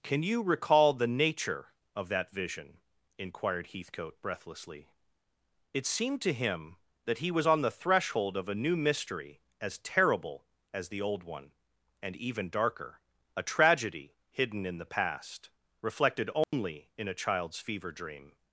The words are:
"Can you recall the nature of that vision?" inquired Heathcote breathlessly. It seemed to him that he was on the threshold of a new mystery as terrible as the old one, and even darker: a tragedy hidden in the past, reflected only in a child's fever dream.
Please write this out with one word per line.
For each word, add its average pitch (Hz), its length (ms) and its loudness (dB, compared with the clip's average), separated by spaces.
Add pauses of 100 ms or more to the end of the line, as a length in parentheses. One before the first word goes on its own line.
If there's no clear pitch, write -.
"Can 143 200 0
you 226 180 0
recall 151 520 6
the 120 140 2
nature 123 640 0 (220)
of 95 140 -4
that 92 220 0
vision?" 82 480 -8 (400)
inquired 90 480 -4
Heathcote - 520 -10
breathlessly. 82 760 -10 (800)
It 135 100 -2
seemed 262 380 -2
to 175 100 2
him 90 440 -2 (280)
that 113 140 0
he 175 100 -2
was 165 180 2
on 156 180 6
the 117 80 4
threshold 117 680 2
of 92 120 -2
a 101 60 -2
new 147 220 0
mystery 98 640 -2 (200)
as 104 180 -6
terrible 95 680 2 (280)
as 92 140 -6
the 101 140 -6
old 101 240 -2
one, 73 260 -12 (500)
and 95 140 -6
even 110 340 -4
darker: 104 520 -2 (340)
a 95 80 -4
tragedy 120 720 2 (160)
hidden 107 340 -2
in 90 140 -4
the 82 80 -8
past, - 640 -4 (300)
reflected 113 520 0
only 104 640 -2
in 104 120 -4
a 92 120 -6
child's 87 380 -2
fever 92 320 -6
dream. 73 460 -12 (160)